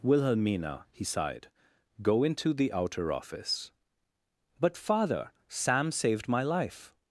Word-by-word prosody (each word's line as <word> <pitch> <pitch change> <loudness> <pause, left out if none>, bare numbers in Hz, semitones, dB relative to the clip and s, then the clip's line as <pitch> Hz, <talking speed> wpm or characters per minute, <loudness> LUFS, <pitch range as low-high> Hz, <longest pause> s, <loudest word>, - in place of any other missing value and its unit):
"Wilhelmina," 110 - +2
he - - -8
sighed, - - -3 0.5
"go 110 +5 +4
into 155 +1 +2
the 135 -2 +1
outer 90 -2 -1
office." - - -3 0.9
"But, 175 0 +2
father, 215 -1 0 0.2
Sam 135 +5 +2
saved 110 -7 +1
my 125 +1 +2
life!" 170 +5 -3
130 Hz, 120 wpm, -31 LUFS, 105-155 Hz, 0.9 s, go